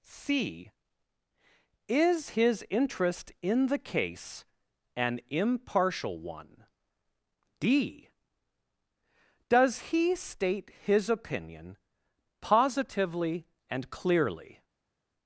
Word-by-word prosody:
C, 220 - -4 1.2
Is 320 +5 +3
his 230 -1 +2
interest 190 -6 -1
in 230 +9 +2
the 285 +2 0
case 85 0 -5 0.5
an 120 0 -1
impartial 185 - 0
one? - - -14 0.9
D, 260 - +1 1.4
Does 250 0 +4
he 335 +2 +3
state 195 - -4
his 205 +1 +3
opinion 90 - -5 0.6
positively 195 -9 +1 0.2
and 130 +1 -5
clearly? 170 - -1
200 Hz, 75 wpm, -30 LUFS, 160-255 Hz, 1.4 s, Does